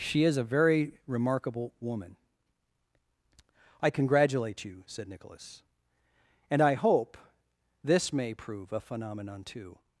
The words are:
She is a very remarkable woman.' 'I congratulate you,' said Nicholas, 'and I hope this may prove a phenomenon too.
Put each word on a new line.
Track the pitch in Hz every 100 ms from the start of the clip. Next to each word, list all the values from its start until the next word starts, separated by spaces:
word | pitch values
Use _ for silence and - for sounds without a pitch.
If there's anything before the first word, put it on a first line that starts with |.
She | - 151
is | 160
a | 139
very | 113 139 160 156 147 -
remarkable | - 123 123 131 139 117 120 _
woman.' | 120 113 98 95 _ _ _ _ _ _ _ _ _ _ _ _ _ _ _ _
'I | 156
congratulate | - 135 143 143 131 113 101
you,' | 101 92 -
said | - 98
Nicholas, | 92 - - - - _ _ _ _ _ _ _ _ _
'and | 143
I | 147
hope | 131 220 160 117 - - _ _ _ _ _
this | 139 170 -
may | 143 120
prove | 110 - 104 95
a | 110
phenomenon | - 117 110 107 101 98
too. | 98 123 92 92 _ _